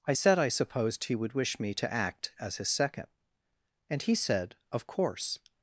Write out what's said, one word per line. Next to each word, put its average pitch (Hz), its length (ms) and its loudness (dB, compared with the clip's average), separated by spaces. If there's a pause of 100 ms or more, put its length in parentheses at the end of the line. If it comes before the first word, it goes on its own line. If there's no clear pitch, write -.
I 147 60 2
said 185 280 6
I 143 100 4
supposed - 540 0
he 127 120 -2
would 110 180 -4
wish 131 260 -2
me 104 160 -2
to - 180 -2
act 107 460 -4
as 101 180 -6
his - 120 -4
second, - 380 -2 (800)
and 143 120 -2
he 226 140 2
said, 101 400 0 (160)
"Of - 160 -4
course." - 520 -4 (240)